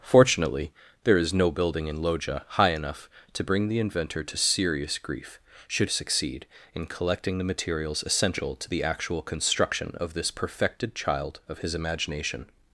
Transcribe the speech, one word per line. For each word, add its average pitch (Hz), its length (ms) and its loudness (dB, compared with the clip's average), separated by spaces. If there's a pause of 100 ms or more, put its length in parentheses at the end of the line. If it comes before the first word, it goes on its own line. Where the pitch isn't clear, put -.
Fortunately 80 720 6 (300)
there 107 140 8
is 82 160 2
no 90 180 6
building 82 340 -2
in 76 140 -6
Loja 80 480 -2
high 98 240 4
enough 76 360 -6 (260)
to - 100 -4
bring 98 240 2
the 113 120 0
inventor 85 440 -2
to - 140 -8
serious 76 600 0
grief, - 420 -8 (280)
should - 220 0
succeed - 580 -4 (300)
in 82 120 -6
collecting 90 520 -2
the 92 60 -2
materials 78 600 -4
essential 71 520 0
to - 120 -12
the 80 140 -2
actual 80 400 -4
construction - 720 -2
of 85 180 -6
this - 200 -4
perfected - 600 -4
child 71 540 -4
of 80 120 -10
his 82 140 -6
imagination. 82 760 -4 (260)